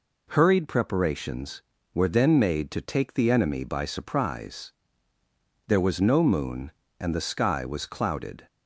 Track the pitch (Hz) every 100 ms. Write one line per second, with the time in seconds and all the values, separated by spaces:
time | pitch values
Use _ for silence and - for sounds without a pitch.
0 | _ _ _ 147 170 190 156 123 107 92
1 | 87 73 - 64 69 - _ _ _ 87
2 | 90 113 139 156 101 78 71 - - 139
3 | 135 - 117 120 82 69 65 71 73 -
4 | - 147 104 60 52 - - _ _ _
5 | _ _ _ _ _ _ - 101 92 85
6 | 101 147 165 82 65 62 69 _ _ _
7 | 87 80 - - 113 76 64 76 - -
8 | 104 76 52 - - _